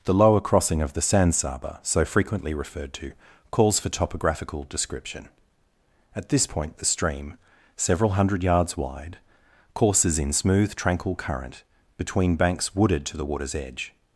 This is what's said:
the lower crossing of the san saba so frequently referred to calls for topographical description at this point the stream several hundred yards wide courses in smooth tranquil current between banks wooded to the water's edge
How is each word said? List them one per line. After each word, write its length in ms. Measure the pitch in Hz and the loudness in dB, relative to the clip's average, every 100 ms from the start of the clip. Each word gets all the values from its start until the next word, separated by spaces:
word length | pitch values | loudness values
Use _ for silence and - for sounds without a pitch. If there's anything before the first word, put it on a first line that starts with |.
the 80 | - | 2
lower 260 | 95 110 107 | 6 6 6
crossing 400 | - 101 - 80 | 4 2 2 0
of 120 | 76 | -2
the 80 | 82 | -2
san 300 | - 101 87 | 2 4 4
saba 480 | 80 69 64 - - | 2 -4 -8 -12 -10
so 200 | - 85 | -2 0
frequently 500 | 80 104 95 101 78 | 2 0 0 -4 -4
referred 360 | 76 71 - 71 | -6 -8 -10 -12
to 180 | - 67 - - _ _ | -12 -14 -16 -20 _ _
calls 280 | - 107 104 | 2 4 4
for 100 | 95 | -2
topographical 760 | - 90 85 82 78 - 76 69 | -2 -2 0 -2 -2 -8 -10 -8
description 640 | - - 69 - - - _ _ _ _ _ _ _ _ | -8 -6 -8 -10 -16 -18 _ _ _ _ _ _ _ _
at 140 | 107 - | -12 0
this 180 | 143 | 0
point 320 | - - 76 - | 0 -2 -6 -4
the 80 | |
stream 520 | - - 87 69 73 - _ _ _ | -4 0 -2 -2 -12 -16 _ _ _
several 360 | - - 90 110 | -8 0 2 2
hundred 300 | 95 98 98 | 4 2 2
yards 360 | 90 87 87 - | 4 4 2 -4
wide 400 | 65 69 78 95 _ _ _ _ _ | -8 -8 -14 -18 _ _ _ _ _
courses 440 | - 113 95 92 78 | 0 2 4 2 0
in 140 | 71 | -2
smooth 440 | 73 98 95 104 | 0 2 2 2
tranquil 420 | - 92 90 98 87 | -2 -2 -2 -4 -6
current 480 | - 67 64 - _ _ _ - | -6 -8 -8 -16 _ _ _ -10
between 400 | 87 101 92 82 | -4 2 2 4
banks 360 | 90 87 - | 2 0 -4
wooded 320 | 95 107 78 71 | 2 2 2 -2
to 100 | 76 | -8
the 80 | |
water's 320 | 73 71 69 | -6 -6 -6
edge 420 | 78 65 62 - _ _ | -8 -8 -12 -14 _ _